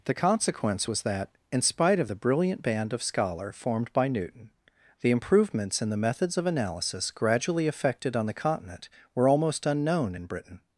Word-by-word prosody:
The 135 - +1
consequence 175 - +1
was 110 -3 -1
that, 95 -1 -3 0.2
in 130 -2 0
spite 175 +8 +4
of 160 - -1
the 105 - -6
brilliant 140 - +1
band 110 -2 -2
of 120 - -4
scholar 100 -3 -2
formed 115 -1 -3
by 130 0 +3
Newton, 115 -3 -6 0.5
the 120 - +3
improvements 120 - +3
in 110 - -2
the 105 - -2
methods 125 - -1
of 180 0 0
analysis 95 - -1
gradually 155 +9 +1
effected 140 -3 -1
on 110 -2 0
the 105 - -3
continent 95 - -4 0.3
were 125 +1 +5
almost 150 +1 +2
unknown 145 - 0
in 90 0 -11
Britain. - - -11
120 Hz, 180 wpm, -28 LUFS, 105-155 Hz, 0.5 s, were